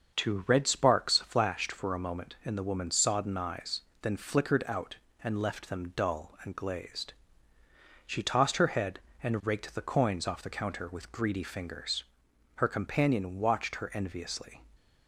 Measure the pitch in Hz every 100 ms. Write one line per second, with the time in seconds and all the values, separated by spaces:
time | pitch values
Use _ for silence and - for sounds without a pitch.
0 | _ - 113 101 92 131 139 - 135 113
1 | - - - 123 104 90 - - 98 90
2 | 90 87 90 - - 101 98 92 85 -
3 | 120 104 101 95 87 85 - - _ _
4 | 113 101 - 143 - 139 - 101 - -
5 | _ _ 117 104 104 - - 92 90 98
6 | 92 78 82 - 98 92 95 90 - -
7 | - - _ _ _ _ _ - - -
8 | - - - 123 139 - 170 127 98 -
9 | - - 120 110 104 110 - - - 143
10 | 117 92 95 87 92 - 101 - 87 87
11 | - - 110 95 85 - 87 82 - -
12 | - _ _ _ _ - 123 113 92 -
13 | 147 120 92 95 107 110 - - - 107
14 | 92 87 85 - - - - _ _ _